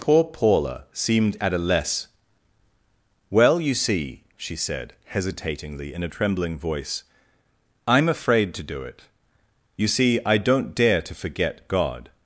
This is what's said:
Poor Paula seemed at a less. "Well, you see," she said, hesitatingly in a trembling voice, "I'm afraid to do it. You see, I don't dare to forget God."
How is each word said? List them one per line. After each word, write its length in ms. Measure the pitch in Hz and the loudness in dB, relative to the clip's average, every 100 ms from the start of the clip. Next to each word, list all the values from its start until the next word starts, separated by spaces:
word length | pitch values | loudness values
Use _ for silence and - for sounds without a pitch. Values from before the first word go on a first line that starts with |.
Poor 220 | - 156 | 4 4
Paula 600 | 160 - 110 90 69 64 - | 4 2 4 4 2 -8 -12
seemed 460 | - - 113 107 98 | -6 0 2 2 0
at 140 | 98 | -2
a 40 | 87 | -2
less. 500 | 87 85 - - - _ _ _ _ _ _ _ _ _ _ _ _ | 0 0 0 -6 -8 _ _ _ _ _ _ _ _ _ _ _ _
"Well, 320 | 104 120 170 | 4 6 4
you 120 | 151 | 0
see," 500 | 120 - 92 69 60 _ | -2 0 -2 -2 -10 _
she 200 | _ - | _ -12
said, 380 | 80 - 69 60 _ | -8 -6 -6 -8 _
hesitatingly 880 | _ 107 92 87 85 73 76 71 71 | _ -4 -4 -6 -6 -6 -10 -10 -10
in 100 | 85 | -6
a 60 | 85 | -8
trembling 480 | - 104 92 85 80 | -2 -2 0 -2 -4
voice, 460 | 82 76 67 - _ _ _ _ _ _ _ _ - | -4 -6 -6 -10 _ _ _ _ _ _ _ _ 0
"I'm 220 | 127 165 | 2 2
afraid 440 | 151 - 117 98 | 0 2 2 2
to 80 | 82 | -4
do 200 | 76 71 | -8 -8
it. 200 | 64 - - _ _ _ _ _ _ - | -10 -16 -20 _ _ _ _ _ _ -4
You 100 | 107 | -2
see, 320 | - 127 117 | 2 2 2
I 120 | - 110 | 2 2
don't 380 | 110 131 - | 4 0 0
dare 260 | - 117 90 | 2 2 2
to 140 | - | -2
forget 520 | - 87 - 82 - _ | -10 -10 -2 -2 -2 _
God." 420 | 95 73 62 62 _ | 0 0 -4 -16 _